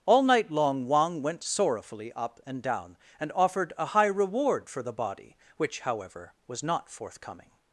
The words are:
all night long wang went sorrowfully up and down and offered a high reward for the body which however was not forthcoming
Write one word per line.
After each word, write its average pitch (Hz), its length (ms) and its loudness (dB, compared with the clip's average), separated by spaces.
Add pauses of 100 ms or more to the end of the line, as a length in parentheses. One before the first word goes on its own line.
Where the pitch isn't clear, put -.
all 254 180 8
night 254 260 4
long 139 380 0
wang 151 340 2
went 151 220 -4
sorrowfully 117 680 -2
up 120 320 -8
and 131 160 -8
down 95 340 -4 (240)
and 156 140 -6
offered 185 440 0
a 160 80 -2
high 214 200 4
reward 202 640 0
for 131 140 -10
the 117 100 -6
body 101 440 -8 (200)
which - 240 -4
however 95 540 -8 (120)
was 123 160 -10
not 156 260 -4
forthcoming - 640 -14 (220)